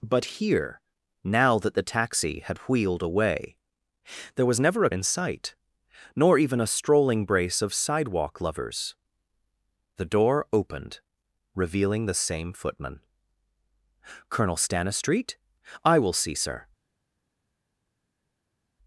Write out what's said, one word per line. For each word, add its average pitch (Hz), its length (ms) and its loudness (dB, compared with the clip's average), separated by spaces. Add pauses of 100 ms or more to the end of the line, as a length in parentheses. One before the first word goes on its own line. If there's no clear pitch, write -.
But 120 240 0
here, 98 560 -2 (420)
now 113 360 4
that 101 160 -2
the 95 80 2
taxi 90 560 -2
had - 200 -6
wheeled 98 440 0
away, 90 540 0 (760)
there 131 100 2
was 120 140 4
never 180 240 2
a 147 60 2
in 92 140 -2
sight, - 520 -6 (640)
nor 156 200 6
even 127 240 2
a 110 60 0
strolling 131 580 2
brace 90 380 0
of 101 100 -4
sidewalk 107 680 -2
lovers. 76 540 -6 (1000)
The 95 80 -4
door 113 480 2
opened, 92 460 -4 (560)
revealing 98 520 0
the 92 80 -2
same 85 380 -4
footman. 69 520 -10 (1200)
"Colonel 92 280 0
Stanistreet? 98 800 -2 (480)
I 165 140 6
will 95 140 2
see, - 220 -4
sir." 64 320 -6 (2250)